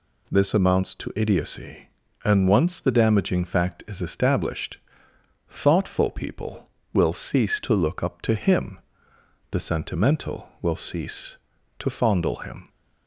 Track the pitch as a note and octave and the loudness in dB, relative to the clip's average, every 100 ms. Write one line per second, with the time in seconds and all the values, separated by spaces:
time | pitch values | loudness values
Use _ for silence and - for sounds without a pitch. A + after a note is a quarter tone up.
0 | _ _ _ F#2+ F#2+ G#2+ F#2 F#2 F#2 - | _ _ _ 2 4 4 4 2 0 -6
1 | - - A2 F#2 C#2+ - - - - _ | -6 -2 2 0 0 -8 -12 -16 -20 _
2 | _ _ G#2+ G2+ F#2 G#2+ E3+ - C#3 A#2 | _ _ 2 4 6 4 4 0 2 4
3 | A2+ G#2+ F#2 F2+ F2 F2+ F2+ - - F#2 | 4 2 2 -2 0 0 -2 -4 -12 -8
4 | F2 - B2+ C3 D2+ - - - _ _ | -6 0 0 0 -2 -6 -10 -14 _ _
5 | _ _ _ _ _ - C#3+ F3 - - | _ _ _ _ _ 0 2 2 0 0
6 | E2 - - - - - - _ _ G2+ | 0 0 -8 -8 -10 -10 -20 _ _ 2
7 | E2 - - C#3 A2 - - G#2 D#2 - | 2 0 -2 0 0 -2 0 2 2 -2
8 | F2 _ - A2 - D#3+ - F#2+ _ _ | -6 _ -2 0 2 0 -2 -14 _ _
9 | _ _ _ _ _ F2 - D#2+ D#2 F2 | _ _ _ _ _ -4 -2 -2 -2 0
10 | A2+ D3+ - - - _ E2+ D#2+ - E2+ | 0 0 -4 -8 -12 _ -4 -4 -6 -6
11 | D2+ - - - _ _ _ _ C3 - | -4 -6 -6 -12 _ _ _ _ -6 0
12 | A#2 F#2+ D#2+ A#1+ - A1+ - _ _ _ | 2 2 0 -4 -10 -14 -18 _ _ _